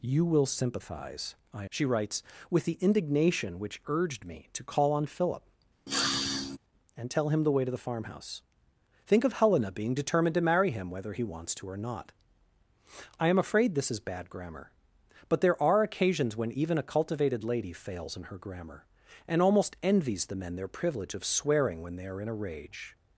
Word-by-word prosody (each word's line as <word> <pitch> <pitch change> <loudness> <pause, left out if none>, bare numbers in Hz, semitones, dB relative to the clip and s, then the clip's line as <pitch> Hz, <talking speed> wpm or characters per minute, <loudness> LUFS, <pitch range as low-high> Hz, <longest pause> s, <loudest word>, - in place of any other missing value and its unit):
"You 140 +8 +2
will 150 -5 +4
sympathize, 130 -2 -5 0.2
I" 100 - -9
(she 150 - 0
writes), 110 -4 -1 0.3
"with 170 -2 +2
the 165 -1 -1
indignation 160 - +2
which 105 0 -8
urged 150 - -2
me 80 -3 -15
to - - -6
call 145 0 +2
on 150 0 0
Philip, 180 +4 -2 1.5
and 120 +3 -8
tell 155 -1 +1
him 155 +1 +2
the 150 - +4
way 135 -2 +3
to 130 - -3
the 125 - -4
farmhouse. 115 -3 -8 0.6
Think 210 +5 +5
of 270 - +3
Helena 190 - +4
being 105 +6 -3
determined 165 +4 +2
to 175 - +3
marry 175 +2 +4
him, 95 -6 -7
whether 95 +3 -8
he 120 - -5
wants 85 -7 -5
to 95 - -11
or 95 - -9
not! 115 +3 -8 1.1
I 165 - +4
am 180 +2 +5
afraid 210 +1 +3
this 140 -2 0
is 110 - -4
bad 90 -2 -9
grammar. 85 -5 -13 0.6
But 165 - +1
there 175 -5 +4
are 210 +8 +6
occasions 175 - +1
when 115 0 -2
even 155 +7 0
a 145 - -2
cultivated 145 -7 0
lady 115 -6 -3
fails 90 -1 -9
in 90 - -11
her 95 +3 -13
grammar, 90 -6 -13 0.4
and 165 0 +2
almost 195 +2 +5
envies 160 - +2
the - - -8
men 90 -2 -7
their 95 +1 -6
privilege 170 - -4
of - - -9
swearing 145 - +2
when 85 +1 -10
they 90 +2 -10
are 95 +1 -8
in 105 - -6
a 115 - -4
rage. 100 -7 -9
130 Hz, 190 wpm, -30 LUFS, 100-165 Hz, 1.5 s, are